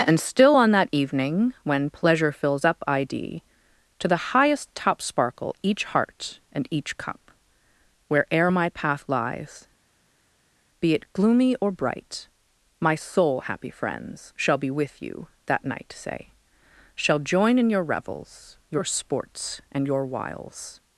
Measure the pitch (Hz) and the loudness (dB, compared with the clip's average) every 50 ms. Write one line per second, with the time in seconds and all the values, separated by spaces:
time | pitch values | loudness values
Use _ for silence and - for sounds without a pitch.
0 | - - 165 156 - - - - 262 285 302 269 233 220 208 196 180 - - 143 | 4 4 2 2 2 0 6 8 8 8 10 8 6 6 6 4 4 2 0 -2
1 | 139 131 139 135 131 139 160 190 226 247 - _ _ 147 143 139 143 147 - - | 0 0 0 -2 -2 0 0 0 0 0 -2 _ _ -2 0 0 0 -4 -4 0
2 | - 170 165 160 160 151 143 - - 143 143 139 - 165 165 _ - - 143 139 | 2 2 4 4 2 -2 0 0 -2 -2 0 2 2 0 0 _ -4 -2 -2 -2
3 | 139 131 127 117 95 98 - 170 _ _ _ _ _ _ _ _ _ _ _ _ | -2 -4 -6 -8 -8 -8 -12 -12 _ _ _ _ _ _ _ _ _ _ _ _
4 | - 175 175 170 - - - 254 277 294 294 - - _ _ - - 196 - - | 0 0 0 0 0 0 2 4 4 4 2 0 -4 _ _ -2 0 0 0 0
5 | - - - - 127 120 - - - - - _ - 190 214 - - - - 147 | -6 -4 0 0 0 0 -2 -6 -10 -10 -8 _ -2 -2 -2 -2 -6 -2 0 0
6 | - - _ _ - - - - _ _ - 147 127 - 170 151 - - - - | 0 0 _ _ -14 -14 -14 -18 _ _ -6 -6 -4 -4 -4 -6 -6 -6 -12 -10
7 | - - - _ _ _ _ _ _ _ _ _ _ _ _ _ _ _ _ _ | -10 -12 -12 _ _ _ _ _ _ _ _ _ _ _ _ _ _ _ _ _
8 | _ _ 151 143 - _ - 160 170 180 185 180 170 175 _ - - 151 143 143 | _ _ 0 0 2 _ 2 2 2 2 2 2 0 -2 _ -4 -2 -2 -2 -2
9 | - - 135 123 113 123 - - 151 - - - - _ _ _ _ _ _ _ | -4 -4 -2 -2 -2 -4 -6 -8 -12 -14 -16 -20 -20 _ _ _ _ _ _ _
10 | _ _ _ _ _ _ _ _ _ _ _ _ _ _ _ _ - 165 156 - | _ _ _ _ _ _ _ _ _ _ _ _ _ _ _ _ 0 0 0 0
11 | - _ _ - 196 226 233 247 254 254 247 - 202 202 185 - 139 123 - - | -2 _ _ 0 2 4 4 4 4 2 2 0 -2 -4 -2 -2 -4 -4 -4 -6
12 | _ _ - - - _ _ _ _ _ _ _ _ _ _ _ 165 160 156 151 | _ _ -16 -16 -16 _ _ _ _ _ _ _ _ _ _ _ 0 0 0 0
13 | - - - 196 180 151 131 127 - - 101 - - - - - - 107 69 58 | -6 -2 2 2 2 2 0 -2 -4 -8 -10 -8 -10 -14 -10 -6 -6 -6 -6 -8
14 | - - - - - - _ - - - 147 135 143 131 139 147 147 143 - - | -10 -14 -14 -16 -18 -20 _ -4 0 0 0 0 -2 -4 -2 -4 -4 -6 -6 -14
15 | - - - - - - _ _ _ - 139 - - 139 123 - - _ - - | -14 -12 -12 -14 -16 -18 _ _ _ -2 -2 -2 -2 -6 -8 -8 -10 _ -20 -12
16 | - - - - - _ _ _ _ _ _ _ _ _ _ - _ _ _ - | -10 -10 -10 -10 -14 _ _ _ _ _ _ _ _ _ _ -20 _ _ _ -4
17 | - - 156 147 143 - 175 185 208 226 247 254 240 226 214 190 175 143 113 80 | 0 0 0 0 0 0 0 2 4 4 4 4 2 2 0 0 -2 -2 -4 -4
18 | - - - 71 - - - - - - - _ _ _ 151 143 - - - - | -4 -8 -12 -12 -12 -16 -20 -20 -20 -20 -20 _ _ _ -4 -4 -4 -2 -6 -6
19 | - _ 147 123 - _ _ - - - - - _ _ - 143 139 139 139 135 | -6 _ -4 -6 -6 _ _ -14 -12 -12 -12 -14 _ _ -4 -4 -2 -2 -2 -4
20 | 135 131 131 110 - - - - - - - - - - - - _ _ _ | -4 -4 -6 -6 -8 -8 -10 -10 -14 -14 -16 -16 -18 -18 -18 -20 _ _ _